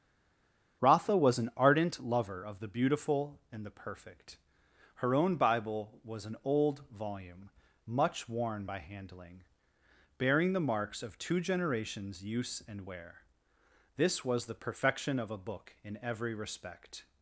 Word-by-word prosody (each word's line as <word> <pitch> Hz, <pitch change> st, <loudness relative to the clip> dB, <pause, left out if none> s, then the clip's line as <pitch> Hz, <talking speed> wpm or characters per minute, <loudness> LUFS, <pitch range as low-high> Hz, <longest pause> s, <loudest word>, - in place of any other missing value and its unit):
Rotha 210 Hz, -4 st, +7 dB
was 125 Hz, -6 st, +6 dB
an 115 Hz, 0 st, -1 dB
ardent 150 Hz, +6 st, +6 dB
lover 115 Hz, -6 st, -2 dB
of 105 Hz, -1 st, -12 dB
the 110 Hz, -, -8 dB
beautiful 145 Hz, +4 st, 0 dB
and 110 Hz, -3 st, -11 dB
the -, -, -11 dB
perfect; 100 Hz, -, -14 dB, 0.6 s
her 125 Hz, -1 st, -1 dB
own 165 Hz, +8 st, +4 dB
Bible 110 Hz, -6 st, +1 dB
was 110 Hz, -2 st, -10 dB
an 110 Hz, +1 st, -9 dB
old 145 Hz, +1 st, +2 dB
volume, 100 Hz, -2 st, -10 dB, 0.3 s
much 145 Hz, +6 st, 0 dB
worn 115 Hz, -4 st, -4 dB
by 100 Hz, 0 st, -7 dB
handling, 90 Hz, -2 st, -16 dB, 0.7 s
bearing 145 Hz, +8 st, +4 dB
the 185 Hz, -6 st, 0 dB
marks 105 Hz, -3 st, -2 dB
of 110 Hz, -9 st, -11 dB
two 170 Hz, -, -1 dB
generations' 115 Hz, -, -3 dB
use 120 Hz, +4 st, -4 dB
and 100 Hz, -4 st, -12 dB
wear; 90 Hz, -2 st, -13 dB, 0.8 s
this 175 Hz, +1 st, +2 dB
was 120 Hz, -2 st, -1 dB
the 115 Hz, -, -8 dB
perfection 135 Hz, +3 st, 0 dB
of 110 Hz, -3 st, -5 dB
a 110 Hz, -, -6 dB
book 95 Hz, -, -12 dB
in 105 Hz, 0 st, -11 dB
every 120 Hz, -1 st, -4 dB
respect. 105 Hz, -1 st, -10 dB
115 Hz, 145 wpm, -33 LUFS, 105-140 Hz, 0.8 s, Rotha